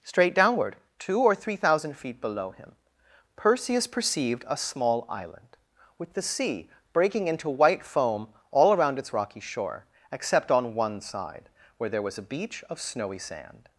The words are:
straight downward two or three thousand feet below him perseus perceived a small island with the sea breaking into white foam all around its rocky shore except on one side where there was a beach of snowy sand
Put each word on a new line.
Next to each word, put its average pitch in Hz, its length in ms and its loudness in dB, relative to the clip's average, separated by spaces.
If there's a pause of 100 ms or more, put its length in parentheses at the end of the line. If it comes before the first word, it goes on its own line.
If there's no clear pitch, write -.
straight 180 300 4
downward 185 440 4 (200)
two 196 220 -2
or 233 160 4
three 208 200 -8
thousand 156 400 2
feet 123 280 -12
below 104 300 -4
him - 200 -20 (640)
perseus 247 520 2
perceived 131 600 -2
a 143 80 -2
small 120 540 0
island - 480 -12 (400)
with 170 160 -12
the 190 80 -4
sea 156 480 -4 (240)
breaking 196 340 2
into 160 220 -2
white 151 340 4
foam 110 440 -2 (240)
all 165 220 6
around 143 240 2
its - 160 -8
rocky 104 260 -4
shore - 460 -8 (260)
except - 380 0
on 123 240 2
one 107 280 -2
side - 480 -10 (280)
where 110 120 -4
there 104 120 -2
was 101 160 -4
a 101 100 -12
beach 170 420 -8
of - 100 -10
snowy 98 380 -6
sand 71 500 -14 (100)